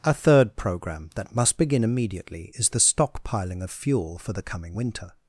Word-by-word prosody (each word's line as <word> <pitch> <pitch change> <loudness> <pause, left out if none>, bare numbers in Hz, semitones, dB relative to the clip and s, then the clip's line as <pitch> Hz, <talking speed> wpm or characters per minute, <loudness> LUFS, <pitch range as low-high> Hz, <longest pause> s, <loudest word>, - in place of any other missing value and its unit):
"A 155 -2 +3
third 135 -10 +5
program 85 -3 -7
that 110 - -10
must 120 -1 +3
begin 145 -7 +2
immediately 105 -6 -5
is 115 -5 +3
the - - -4
stockpiling 90 -3 +2
of 95 - -9
fuel 95 - -3
for - - -8
the - - -9
coming 85 +3 -11
winter. 110 -6 -7
105 Hz, 180 wpm, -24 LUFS, 90-125 Hz, -, third